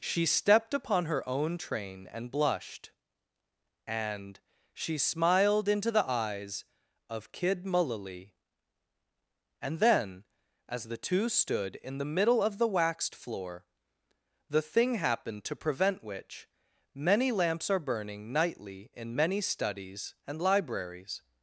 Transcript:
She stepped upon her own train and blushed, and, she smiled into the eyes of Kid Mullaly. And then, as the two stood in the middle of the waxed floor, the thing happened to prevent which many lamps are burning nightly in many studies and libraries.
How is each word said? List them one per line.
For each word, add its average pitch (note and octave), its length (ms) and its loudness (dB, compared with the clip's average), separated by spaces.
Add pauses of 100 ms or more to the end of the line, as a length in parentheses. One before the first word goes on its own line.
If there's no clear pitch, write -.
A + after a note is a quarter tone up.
She E3+ 220 0
stepped - 480 4
upon G#3 320 0
her D3+ 240 -2
own D3+ 300 0
train F#2+ 520 -6
and A#2 200 -6
blushed, C3 580 0 (960)
and, G#2+ 540 -6 (340)
she - 240 -4
smiled F#3+ 720 2
into G#3 220 0
the G3+ 120 4
eyes G#2 640 -2 (420)
of A2+ 240 -6
Kid F3+ 360 0
Mullaly. G#2 680 0 (1300)
And D3+ 180 -4
then, A#2+ 440 2 (440)
as A#2+ 180 -6
the A2+ 120 -6
two G3+ 320 0
stood G#2+ 460 0
in C3+ 240 -8
the C#3+ 120 -4
middle G#3+ 300 4
of G3+ 160 0
the A#3 100 2
waxed E3+ 480 0
floor, F2+ 520 -8 (840)
the D3+ 140 4
thing B3 320 2
happened A#2+ 480 -2
to - 120 -4
prevent D#3+ 480 0
which - 460 -10 (460)
many G3+ 360 4
lamps E3+ 380 0
are G3 100 4
burning G#2+ 540 -4
nightly A2+ 600 -2
in A#2 260 -4
many F#3 240 2
studies G2 720 -4 (100)
and D#3 160 -6
libraries. A2 840 -2 (200)